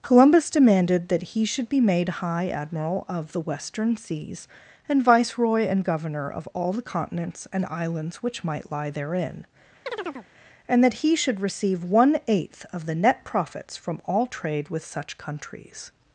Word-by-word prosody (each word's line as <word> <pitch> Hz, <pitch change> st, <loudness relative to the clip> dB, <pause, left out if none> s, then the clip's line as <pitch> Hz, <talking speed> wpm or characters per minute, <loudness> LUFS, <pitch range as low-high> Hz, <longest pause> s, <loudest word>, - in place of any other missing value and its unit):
Columbus 285 Hz, +6 st, +8 dB
demanded 185 Hz, -, +5 dB
that 175 Hz, -2 st, +1 dB
he 220 Hz, +5 st, -2 dB
should 230 Hz, +2 st, -3 dB
be 280 Hz, -, +2 dB
made 185 Hz, -6 st, +3 dB
high 175 Hz, 0 st, -3 dB
admiral 160 Hz, +4 st, -4 dB
of 165 Hz, -3 st, -7 dB
the 175 Hz, -, -2 dB
western 195 Hz, +9 st, -3 dB
seas 165 Hz, -9 st, -9 dB, 0.4 s
and 275 Hz, -3 st, +3 dB
viceroy 235 Hz, -2 st, +4 dB
and 190 Hz, 0 st, 0 dB
governor 155 Hz, -4 st, -3 dB
of -, -, -10 dB
all 180 Hz, 0 st, -3 dB
the 235 Hz, +5 st, -4 dB
continents 170 Hz, -2 st, -6 dB
and 190 Hz, -1 st, -2 dB
islands 165 Hz, 0 st, -6 dB
which 240 Hz, -4 st, -5 dB
might 155 Hz, -2 st, -6 dB
lie 150 Hz, 0 st, -4 dB
therein, 150 Hz, +5 st, -5 dB, 1.2 s
and 245 Hz, 0 st, +5 dB
that 255 Hz, +3 st, +3 dB
he 315 Hz, +1 st, +5 dB
should 255 Hz, -10 st, 0 dB
receive 195 Hz, -2 st, -2 dB
one 240 Hz, +11 st, +5 dB
eighth 210 Hz, -8 st, -2 dB
of 175 Hz, -3 st, -8 dB
the 160 Hz, -, -3 dB
net 215 Hz, +11 st, +3 dB
profits -, -, -5 dB
from -, -, -7 dB
all 245 Hz, -, +1 dB
trade 150 Hz, -, -5 dB
with 160 Hz, -2 st, -5 dB
such 145 Hz, -, -9 dB
countries. 150 Hz, -1 st, -12 dB
180 Hz, 165 wpm, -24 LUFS, 160-230 Hz, 1.2 s, Columbus